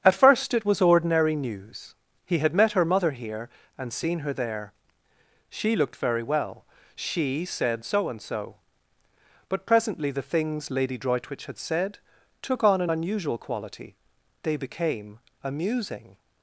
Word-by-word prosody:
At 190 0 +8
first 270 +3 +7
it 230 -3 +1
was 205 0 +2
ordinary 165 -3 +5
news. 115 -7 -7 0.3
He 170 - +1
had 155 +2 +1
met 215 +2 +6
her 185 -5 +3
mother 175 -1 +3
here, 115 -2 -8 0.3
and 125 -3 -7
seen 170 +1 -1
her 145 -2 -3
there. 110 -6 -5 0.8
She 220 +1 0
looked - - 0
very 115 -1 0
well; 150 +4 -2 0.3
she 150 0 -2
said 115 -9 -2
so 205 +10 +1
and 110 -3 -8
so. - - -6 0.9
But 190 - -4
presently 220 - +3
the 140 -1 -4
things 155 +1 -2
Lady 130 -1 -1
Droitwich 125 +2 -3
had - - -11
said 185 +5 -2 0.4
took 255 -3 -2
on 195 -3 +6
an 175 -2 +1
unusual 165 - -1
quality: - - -8 0.5
they 155 - +1
became 130 -7 -4 0.2
amusing. 185 - -4
155 Hz, 150 wpm, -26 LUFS, 130-190 Hz, 0.9 s, At